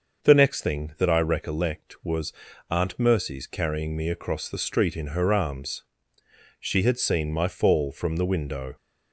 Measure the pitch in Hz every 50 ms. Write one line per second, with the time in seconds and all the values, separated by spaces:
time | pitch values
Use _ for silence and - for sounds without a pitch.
0 | _ _ _ _ _ 151 147 143 139 135 - - - 85 73 73 76 76 76 _
1 | 92 87 82 82 82 80 80 73 - 82 78 78 87 82 78 - _ _ - _
2 | - 85 82 80 78 - _ - - - - - _ _ 87 87 92 90 - -
3 | 120 120 117 101 - - 67 67 71 - - - 87 78 78 78 78 78 80 78
4 | 80 82 85 - - - 80 80 - - - - - - - 120 107 85 - 82
5 | 73 73 73 87 90 95 104 101 85 73 69 67 67 - - - _ _ _ _
6 | _ _ _ _ _ _ _ - - - _ _ - - - 95 92 120 127 -
7 | - - 92 82 78 76 78 80 85 92 - - - 98 87 78 73 69 - -
8 | - 80 80 82 92 90 95 82 73 69 69 67 65 65 67 _ _ _ _ _
9 | _ _